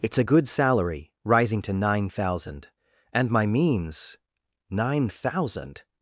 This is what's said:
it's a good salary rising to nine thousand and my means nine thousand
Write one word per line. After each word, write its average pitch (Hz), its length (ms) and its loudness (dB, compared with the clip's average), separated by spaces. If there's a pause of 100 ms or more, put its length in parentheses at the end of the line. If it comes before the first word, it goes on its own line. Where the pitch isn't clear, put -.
it's - 160 -2
a 131 60 4
good 139 260 4
salary 90 640 0 (120)
rising 113 400 2
to 101 100 -4
nine 104 360 0
thousand 85 580 -4 (440)
and 120 200 0
my 110 160 4
means 107 720 -2 (520)
nine 120 400 0
thousand 131 760 -6 (180)